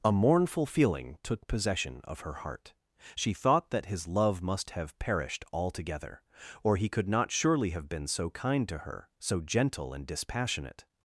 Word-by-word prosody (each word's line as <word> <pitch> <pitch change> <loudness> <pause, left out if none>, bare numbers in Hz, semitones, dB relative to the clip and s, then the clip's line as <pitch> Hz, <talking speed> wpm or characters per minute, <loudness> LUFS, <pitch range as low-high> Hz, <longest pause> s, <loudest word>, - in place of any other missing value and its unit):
A 110 - +6
mournful 160 - +5
feeling 80 - +2
took 110 -3 -4
possession 95 - -1
of - - -10
her - - -9
heart. - - -10 0.4
She - - 0
thought - - +4
that - - -1
his 95 -4 -5
love 100 +1 +3
must 95 +1 -3
have 80 -3 -7
perished - - -2
altogether, 90 +2 -5 0.4
or 105 -1 +5
he 105 +3 0
could 110 -2 -1
not 110 +4 +3
surely 160 - +4
have 85 -4 -7
been 75 -2 -6
so 85 +2 -1
kind 130 -2 0
to 80 - -6
her, - - -11
so 90 - -1
gentle 90 - 0
and 70 0 -10
dispassionate. 105 - -3
100 Hz, 175 wpm, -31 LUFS, 85-115 Hz, 0.4 s, A